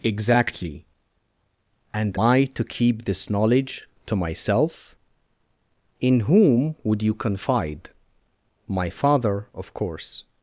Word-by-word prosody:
"Exactly." 105 Hz, -8 st, 0 dB, 1.1 s
"And 105 Hz, -2 st, -3 dB
I 125 Hz, +4 st, +5 dB
to 115 Hz, -, -1 dB
keep 120 Hz, -1 st, -1 dB
this 95 Hz, 0 st, -1 dB
knowledge 115 Hz, +6 st, 0 dB, 0.2 s
to 110 Hz, -, -2 dB
myself?" 85 Hz, -4 st, 0 dB, 1.0 s
"In 125 Hz, -1 st, +3 dB
whom 155 Hz, -, +4 dB
would 110 Hz, 0 st, 0 dB
you 110 Hz, 0 st, +1 dB
confide?" 95 Hz, -8 st, -3 dB, 0.8 s
"My 90 Hz, -3 st, -2 dB
father, 110 Hz, -4 st, 0 dB
of -, -, -12 dB
course." -, -, -5 dB
110 Hz, 105 wpm, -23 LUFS, 100-125 Hz, 1.1 s, I